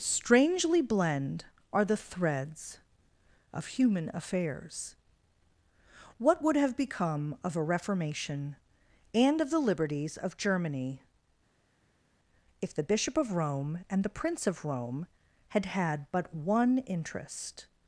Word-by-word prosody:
Strangely 335 +7 +6
blend 165 - 0 0.3
are 205 +2 +4
the 215 +1 +3
threads 155 -7 -4 0.7
of - - -7
human 215 -11 +2
affairs! 170 0 -5 1.2
What 320 +7 +4
would 315 +1 +3
have 280 -4 +3
become 160 - -2
of 180 -1 -4
a 165 - 0
Reformation, 155 -4 -2 0.6
and 270 +8 +6
of 315 -2 0
the 325 - +4
liberties 155 - 0
of 185 -1 -6
Germany, 145 -9 -1 1.6
if - - -5
the 155 - -2
Bishop 215 - +1
of 285 -11 +2
Rome 155 +1 -2
and 195 0 +1
the - - 0
Prince 325 - -3
of 190 -5 -1
Rome 135 +1 -5 0.4
had 210 -2 +1
had 170 -6 -1
but 180 -1 -2
one 225 +11 +3
interest? 185 - -7
180 Hz, 120 wpm, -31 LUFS, 155-240 Hz, 1.6 s, Strangely